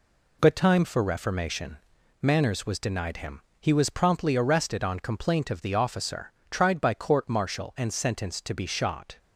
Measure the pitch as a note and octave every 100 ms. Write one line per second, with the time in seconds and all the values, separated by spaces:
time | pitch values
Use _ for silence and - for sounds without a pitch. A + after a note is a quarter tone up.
0 | _ _ _ _ D#3 - F#3 F3+ E3+ B2+
1 | G2 F2 - F#2 D#2+ - D#2 C#2 _ _
2 | _ _ C3+ D#3 C3 F#2+ - F#2+ G#2+ F#2
3 | E2+ - D#2 C#2+ _ _ - D3 C3+ -
4 | F3+ E3+ D#3+ B2+ B2 D#3+ - G2 F#2+ F#2
5 | - A2 - E3 - F#2 G2 G2+ B2+ -
6 | - - - _ _ - F#3 F3 B2+ A2
7 | - C#3+ - A2 F#2+ - F#2+ - A2+ -
8 | B2+ A2 F#2+ - - G2+ F#2 - G2+ D#2
9 | - - _